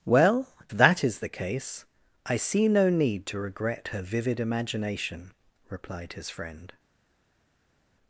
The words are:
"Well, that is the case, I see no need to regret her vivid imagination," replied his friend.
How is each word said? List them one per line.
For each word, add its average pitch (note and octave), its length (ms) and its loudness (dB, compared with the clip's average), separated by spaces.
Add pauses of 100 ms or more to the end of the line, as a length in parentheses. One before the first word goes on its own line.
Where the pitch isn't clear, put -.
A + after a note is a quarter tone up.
"Well, F#3 420 4 (220)
that B2 320 6
is A#2+ 200 -2
the - 100 -6
case, - 560 -8 (400)
I B2 100 0
see G#3+ 320 2
no G3+ 220 6
need B2+ 380 2
to G#2 120 -6
regret A2 540 -4
her G2+ 80 -4
vivid A2+ 360 -2
imagination," G#2+ 960 -4 (380)
replied F2 420 -10
his - 160 -12
friend. E2+ 460 -12 (1400)